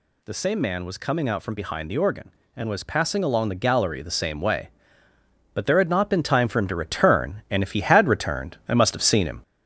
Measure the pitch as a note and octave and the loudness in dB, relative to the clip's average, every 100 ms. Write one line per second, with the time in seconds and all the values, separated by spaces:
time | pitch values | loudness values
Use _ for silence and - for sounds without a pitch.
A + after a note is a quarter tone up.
0 | _ _ - G#2+ F#3 A3 A2+ F2+ F2 F#2 | _ _ -12 -6 -4 -2 -2 -2 -6 -8
1 | - D#3+ C3+ G2+ - G#2+ F#2 D#2+ D#2+ A2+ | -4 -2 -2 -4 -4 -8 -8 -8 -6 -2
2 | G3 - - _ _ - A2 G2+ - D3+ | -2 -4 -14 _ _ -8 -6 -6 -4 -2
3 | E3 G3+ E3+ A#2 A2 F#2 B2 B2+ F#2 C#2 | -2 -2 0 0 0 0 0 2 0 -4
4 | E2+ - E2 D2+ F#2+ D#2+ - _ _ _ | -6 -4 -4 -2 -2 -2 -6 _ _ _
5 | _ _ _ _ _ - G#2 E3+ F3 F3+ | _ _ _ _ _ -4 2 2 2 0
6 | G#3 F#3 - C3 A#2 A#2+ F#2+ F2 E2 - | 0 0 2 2 2 0 0 -2 -4 2
7 | F#3+ F#2+ B1+ G2+ - G2 F#2+ G#2 - F3+ | 4 4 0 -10 -4 -2 0 -2 6 6
8 | F3+ G2+ - C2+ D2 - - A#2+ A2 G#2+ | 6 2 0 -4 -8 -12 0 4 4 2
9 | - A2 E2 A#1+ - _ | 2 2 2 -4 -16 _